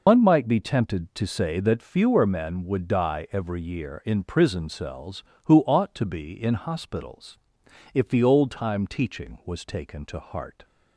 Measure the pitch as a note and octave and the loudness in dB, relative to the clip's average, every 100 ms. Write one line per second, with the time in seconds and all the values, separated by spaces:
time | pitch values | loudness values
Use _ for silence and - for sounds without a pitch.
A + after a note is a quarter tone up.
0 | - B3 G#3 D#3+ A2+ A2+ - C3+ A2+ F#2+ | 6 6 6 4 4 0 2 -2 0 -2
1 | E2+ - G2+ - E2+ E2+ G2+ A2+ - F3+ | -6 -6 -6 -2 -2 0 0 0 -2 0
2 | A#3 A3+ G#2 F2 D#2+ F2+ F2 G2 F2 G2 | 2 4 2 0 -4 -6 -4 -4 0 0
3 | E2+ D2+ - G2 F2 F2 E2+ F2 D2 C#2+ | 0 -4 -6 -8 -6 -8 -6 -8 -10 -10
4 | - G#2 F#2 D#3+ E3 F#2 D#2 - D2+ C2 | -2 -2 0 2 2 2 -8 -8 -10 -10
5 | E2+ G2 _ _ - D#3 - D3+ G3 - | -14 -16 _ _ 6 6 6 2 0 -6
6 | G2+ E2 D2+ F#2+ A2+ A#2 - E3 - F#2 | -6 -6 -10 -6 -4 -4 -4 -10 -8 -10
7 | - - - - _ _ _ - - C#3 | -10 -16 -20 -20 _ _ _ -20 -4 -2
8 | A#2+ B2 B2 C#3 C#3 - A2+ G2+ G2+ - | 2 2 6 4 2 -2 -4 -4 -4 -4
9 | A#2+ - - - - F2 - F2+ C#2+ D2 | -4 -4 -14 -14 -10 -10 -8 -10 -8 -12
10 | D#2 D#2+ - - B1+ _ - _ _ | -10 -12 -10 -10 -10 _ -20 _ _